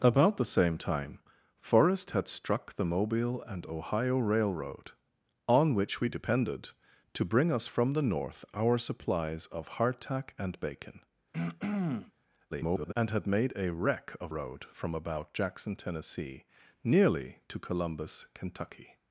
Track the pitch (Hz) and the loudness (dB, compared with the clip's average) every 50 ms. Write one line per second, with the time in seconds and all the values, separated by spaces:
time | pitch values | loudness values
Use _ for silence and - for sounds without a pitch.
0 | - 123 117 135 151 202 214 - 117 - - 107 90 85 82 82 - - 82 73 | 6 6 8 8 6 6 4 2 -2 2 4 4 4 4 2 0 -2 -2 -2 -2
1 | 71 71 - - _ _ _ _ _ _ _ _ - - - 110 135 175 190 185 | -2 -6 -10 -16 _ _ _ _ _ _ _ _ -2 4 6 6 6 6 4 0
2 | - - - 104 90 - - - - - 104 - - - - - 95 85 85 90 | -4 -2 -2 -2 0 0 -8 -8 -2 -2 -2 -2 -2 -8 -4 -2 0 0 2 0
3 | 104 110 117 117 120 120 123 127 - - 101 90 85 - 82 80 82 - 107 110 | 0 0 0 0 0 -2 -2 -4 -6 -8 -10 -10 -8 -6 -8 -6 -4 -2 -2 0
4 | 127 127 127 131 117 104 107 113 110 101 92 80 71 69 - - - - - _ | 0 0 0 2 2 4 4 4 4 2 0 -2 -4 -6 -8 -10 -14 -20 -20 _
5 | _ _ _ _ _ _ _ _ _ - 120 135 160 160 123 98 101 - - - | _ _ _ _ _ _ _ _ _ 6 6 6 6 6 4 2 2 0 0 -2
6 | 123 120 - - - - 113 131 120 90 69 - - - - _ _ _ _ _ | -2 -2 -2 -2 -2 0 2 2 2 0 -2 -6 -8 -14 -18 _ _ _ _ _
7 | _ _ _ - 101 87 110 120 156 175 147 113 - - - - 120 131 143 151 | _ _ _ -4 -2 2 4 4 4 4 2 0 -2 -2 0 2 2 2 2 2
8 | 151 120 87 71 69 65 - - - _ - 101 113 117 120 120 - - 127 - | 2 2 2 0 -2 -4 -8 -14 -20 _ -4 0 2 2 2 2 0 -4 -6 -4
9 | - - 98 85 80 78 80 80 - - - 82 80 - - - 117 123 123 - | -2 0 0 0 0 -2 -4 -6 -8 -8 -8 -8 -8 -8 -2 0 0 0 0 -4
10 | - - 131 135 135 - - - 101 92 87 - - 76 69 - - - - - | -6 -6 -6 -6 -6 -8 -8 -6 -6 -6 -4 -4 -6 -6 -6 -8 -14 -16 -16 -18
11 | _ _ _ _ _ _ - - 170 170 170 - 190 202 208 202 180 160 127 104 | _ _ _ _ _ _ -6 -4 -4 -4 -6 -6 -4 -4 -2 -2 0 -2 -2 -4
12 | - - _ _ _ _ _ _ _ _ 82 71 69 82 90 - - 82 - 117 | -6 -12 _ _ _ _ _ _ _ _ -6 -4 -2 0 0 -2 -2 -4 0 0
13 | 113 107 107 107 82 101 101 104 123 131 - 101 98 90 85 82 92 135 127 - | 0 0 0 -2 0 2 2 2 2 0 -2 -2 -2 -2 -2 0 0 0 0 -2
14 | - - - - 90 80 78 78 69 64 65 71 - - - - - 87 80 80 | -8 -14 -12 -10 -8 -6 -6 -6 -6 -6 -8 -12 -16 -18 -12 -6 -6 -4 -4 -4
15 | 80 85 80 76 76 _ - - 101 90 - - - 107 98 - - - 85 80 | -4 -4 -6 -6 -6 _ -4 -2 -2 -2 -4 -8 -8 -8 -8 -6 -6 -6 -6 -6
16 | 78 - - - 78 67 67 67 _ _ _ - - - _ _ - 113 139 190 | -8 -8 -8 -8 -8 -8 -10 -14 _ _ _ -20 -20 -20 _ _ 0 2 4 6
17 | 202 143 87 71 64 62 - _ _ _ - 92 - - 90 87 87 85 80 78 | 6 4 2 0 -2 -8 -14 _ _ _ -12 -10 -6 -4 -2 -2 0 -2 -2 -6
18 | 78 85 - - - _ _ - 98 90 - - 90 - - - - - - _ | -8 -8 -8 -14 -14 _ _ -10 -10 -10 -8 -8 -12 -12 -12 -20 -20 -20 -20 _
19 | _ _ | _ _